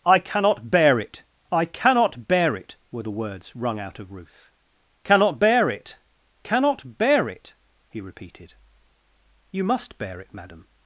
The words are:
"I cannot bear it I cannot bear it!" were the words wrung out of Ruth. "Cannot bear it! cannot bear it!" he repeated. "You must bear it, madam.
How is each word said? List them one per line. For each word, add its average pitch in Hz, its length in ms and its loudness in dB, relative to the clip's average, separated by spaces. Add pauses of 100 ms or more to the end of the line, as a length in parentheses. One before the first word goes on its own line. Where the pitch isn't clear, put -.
"I 185 120 6
cannot 196 540 -2
bear 151 280 4
it - 260 -12 (260)
I 170 140 2
cannot 233 640 0
bear 175 280 2
it!" - 220 -16 (140)
were 120 120 -8
the 104 140 -6
words 101 380 -8
wrung 117 240 -4
out 98 200 -10
of 95 120 -16
Ruth. 90 400 -20 (520)
"Cannot 196 340 4
bear 214 320 4
it! - 280 -10 (440)
cannot 240 560 -2
bear 185 320 2
it!" - 240 -16 (340)
he 110 140 -10
repeated. 90 540 -18 (960)
"You 190 120 -4
must 226 360 -4
bear 92 200 -10
it, - 140 -20
madam. 87 360 -18 (160)